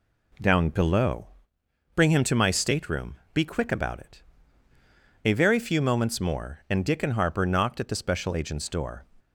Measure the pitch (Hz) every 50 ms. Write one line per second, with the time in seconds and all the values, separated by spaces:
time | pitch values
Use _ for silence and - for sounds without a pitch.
0 | _ _ _ _ _ _ _ - 95 98 92 90 85 80 - - 87 82 90 107
1 | 127 98 62 57 57 - - - _ _ _ _ _ _ _ _ _ _ _ -
2 | 165 156 160 147 127 - 135 117 107 95 92 - - - 127 - - - 80 67
3 | 62 60 62 - _ _ _ 151 160 156 - - 233 233 - 80 78 62 60 -
4 | - _ - - _ - _ _ _ _ _ _ _ _ _ _ _ _ _ _
5 | _ _ _ _ _ 110 104 110 165 196 226 233 233 - 170 156 139 127 123 117
6 | 113 113 - - 92 90 76 62 58 64 76 - _ _ 98 95 92 135 160 -
7 | - 151 120 113 92 85 - 98 95 90 92 92 101 123 - - 127 - 107 -
8 | - - 90 - - 95 90 82 78 - 78 73 - - - 85 69 62 58 55
9 | - _ _ - _ _